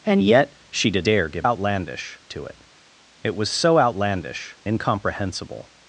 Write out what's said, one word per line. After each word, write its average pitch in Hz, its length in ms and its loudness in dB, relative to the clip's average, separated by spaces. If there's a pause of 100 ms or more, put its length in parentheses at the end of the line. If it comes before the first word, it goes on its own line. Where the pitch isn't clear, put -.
And 196 160 4
yet 147 320 4 (160)
she - 200 0
did 90 180 0
dare 95 280 2
give 85 180 -4
outlandish 98 880 -4
to 71 160 -12
it. - 120 -14 (640)
It 107 120 -4
was 101 140 -4
so 165 300 2
outlandish, 98 760 -2 (120)
incomprehensible. 101 1000 -4 (180)